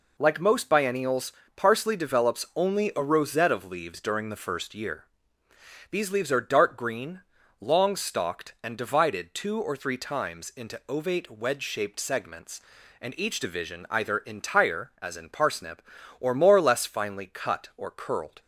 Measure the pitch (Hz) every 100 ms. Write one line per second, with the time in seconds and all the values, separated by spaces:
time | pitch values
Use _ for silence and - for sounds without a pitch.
0 | _ _ 147 151 190 247 - 151 135 127
1 | 131 131 - _ _ - 190 208 220 208
2 | 151 127 120 117 - - 185 202 208 -
3 | 143 156 139 147 170 110 92 90 85 85
4 | - 107 107 104 - 87 - 104 107 78
5 | _ _ _ _ _ _ - - - 196
6 | 202 202 151 127 - 139 165 - 117 113
7 | 139 185 _ _ _ _ 113 170 196 196
8 | - - 87 - - _ 113 113 120 143
9 | 165 92 80 - 202 220 - 139 139 127
10 | - 139 95 85 - - 113 - - 147
11 | 170 180 170 107 120 143 - - 104 -
12 | - 131 82 82 - - _ - - _
13 | 123 143 208 - 110 85 82 87 90 110
14 | 107 104 - 107 - 196 151 85 117 _
15 | 90 85 82 - 151 - 82 82 - -
16 | - - 127 127 180 208 135 120 - 113
17 | 104 98 95 - - - - - 98 -
18 | - 110 78 -